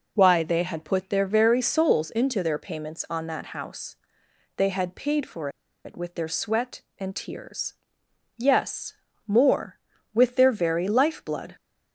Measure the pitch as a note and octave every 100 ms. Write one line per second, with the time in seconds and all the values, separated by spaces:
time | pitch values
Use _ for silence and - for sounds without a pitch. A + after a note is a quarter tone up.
0 | _ - F#3 F3 E3 E3+ F3 E3 - F#3
1 | - G3 F#3+ G#3+ A3 B3 B3 - E4 E3
2 | D#3+ A3+ C4+ A3 E3 D3+ - D#3 D3+ E3
3 | - E3 D#3+ D#3+ - D#3 C3+ - - -
4 | _ _ _ _ _ - G3 F#3 F3+ -
5 | D4 D4+ - E3+ C#3+ - _ _ - -
6 | F3 - D#3+ - - A3 B3+ - _ _
7 | F#3+ G3 - - - - - _ _ _
8 | _ _ _ - B3+ A#3 - - - _
9 | _ _ - G#3 C#4+ G3+ - _ _ _
10 | _ A3 B3 - C4 G#3+ E3+ E3 F#3 A3+
11 | D4+ D#4+ - D3+ E3+ F3 _ _ _